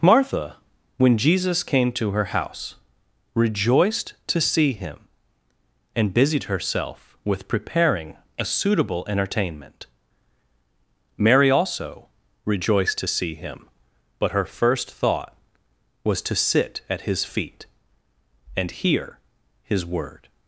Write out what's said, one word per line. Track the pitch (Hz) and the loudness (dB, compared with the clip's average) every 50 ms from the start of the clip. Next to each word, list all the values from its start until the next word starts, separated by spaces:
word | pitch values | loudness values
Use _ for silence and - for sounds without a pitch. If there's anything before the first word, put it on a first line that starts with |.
| 156 | 8
Martha, | 175 214 269 262 - - 82 76 73 - _ _ _ _ _ _ _ _ | 8 6 6 4 0 -2 -4 -4 -6 -12 _ _ _ _ _ _ _ _
when | - 127 127 120 | 4 4 6 6
Jesus | 107 110 147 180 185 180 185 175 - | 4 4 2 2 2 0 -2 -2 -4
came | - - - 131 123 123 | -4 0 0 2 2 0
to | 120 - 113 104 | -2 -2 -4 -2
her | 98 104 101 - - | 0 -2 -2 0 -2
house, | 95 73 - - - - - - - _ _ _ _ _ _ _ _ _ _ _ | -2 -2 -2 -10 -12 -14 -14 -14 -18 _ _ _ _ _ _ _ _ _ _ _
rejoiced | 113 117 113 107 101 101 113 123 147 180 214 220 - - - - _ _ | 0 2 2 0 0 0 2 4 4 4 2 0 -6 -8 -10 -16 _ _
to | - - 170 | -4 -2 -2
see | - - - 165 156 143 120 | 0 0 2 2 0 0 0
Him, | - 95 80 73 - - _ _ _ _ _ _ _ _ _ _ _ _ _ _ _ _ _ _ | -4 -8 -10 -10 -12 -20 _ _ _ _ _ _ _ _ _ _ _ _ _ _ _ _ _ _
and | 120 107 101 | 0 0 2
busied | 90 117 131 151 156 139 - | 4 4 4 4 2 -2 -2
herself | - 98 90 - - - 95 78 69 - - - _ - _ _ | -2 -4 -4 -4 -4 -4 -4 -4 -4 -10 -14 -20 _ -20 _ _
with | 104 98 92 - | -2 -2 -2 -2
preparing | - - 104 - - - 165 170 156 110 87 78 78 - - _ _ _ - | -4 -4 -4 -4 -2 0 2 2 2 0 -2 -6 -10 -16 -20 _ _ _ -6
a | 107 | -6
suitable | - - - - 202 208 170 127 - 90 87 - | -4 -4 -2 0 0 2 2 0 -2 -2 -4 -4
entertainment. | - 104 98 98 95 - 113 98 87 80 73 69 - _ _ - _ _ _ _ _ _ _ _ _ _ _ _ _ _ _ _ _ _ _ _ _ _ _ _ _ _ - | -2 0 0 0 0 -2 -2 -2 -4 -6 -10 -14 -18 _ _ -20 _ _ _ _ _ _ _ _ _ _ _ _ _ _ _ _ _ _ _ _ _ _ _ _ _ _ 0
Mary, | 104 110 123 135 139 135 | 4 4 6 6 6 4
also, | 135 151 185 - - - 82 73 71 - - _ _ _ _ _ _ _ _ | 4 2 0 -2 -6 -8 -8 -10 -10 -14 -20 _ _ _ _ _ _ _ _
rejoiced | 107 104 95 - - 104 98 95 - - | -2 -2 0 2 2 2 2 2 0 -2
to | - - | -4 -6
see | 90 - - 92 85 80 | -4 -4 -4 -4 -4 -6
Him, | 78 87 78 65 - - _ _ _ _ _ _ _ _ _ _ _ | -8 -10 -12 -12 -12 -18 _ _ _ _ _ _ _ _ _ _ _
but | 104 95 | -2 0
her | - 101 92 | 2 0 -2
first | - - - 120 120 131 127 - - | -2 -2 2 2 2 2 2 -4 -10
thought | - - - 117 87 73 - - _ _ _ _ _ _ _ _ _ _ _ _ _ _ _ | -6 -2 0 0 0 -2 -4 -12 _ _ _ _ _ _ _ _ _ _ _ _ _ _ _
was | 107 98 - | -2 -2 -2
to | - - 107 | -2 -4 -2
sit | - - - - 156 - - - - _ - | -2 -2 0 0 0 0 0 -6 -16 _ -6
at | 98 - | -6 -4
His | - 110 95 - - | -2 -4 -2 -2 -4
feet | - - 107 82 73 _ _ - _ _ _ _ _ _ _ _ _ _ _ _ _ _ _ _ - - | -4 -4 -6 -6 -6 _ _ -20 _ _ _ _ _ _ _ _ _ _ _ _ _ _ _ _ -6 -4
and | 95 92 90 | -4 -4 -4
hear | - - - 185 156 95 69 - - _ _ _ _ _ _ _ _ _ _ | -6 -2 0 2 2 2 -2 -8 -16 _ _ _ _ _ _ _ _ _ _
His | _ 107 95 85 | _ -2 -2 0
word. | 85 87 85 73 65 - - _ - _ _ _ | -2 -4 -4 -4 -6 -12 -18 _ -20 _ _ _